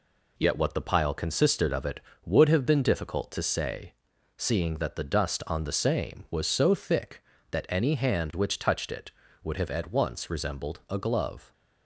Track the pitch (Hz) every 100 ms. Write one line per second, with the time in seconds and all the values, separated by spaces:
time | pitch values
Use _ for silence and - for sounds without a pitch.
0 | _ _ _ _ 82 71 78 80 - 87
1 | 73 71 82 - 151 - 78 67 71 -
2 | - - - 104 151 156 127 147 131 -
3 | 85 76 - - - - 69 50 - _
4 | _ _ _ - - 110 82 78 78 -
5 | 73 101 92 - - 80 76 - 131 151
6 | 69 - - 80 - - 151 202 - 160
7 | - - _ _ _ 80 - 92 123 143
8 | 131 90 80 85 98 - - - - 60
9 | - _ _ _ 80 80 87 73 82 120
10 | 87 - - 80 73 69 73 80 - 98
11 | 113 117 69 - - _ _ _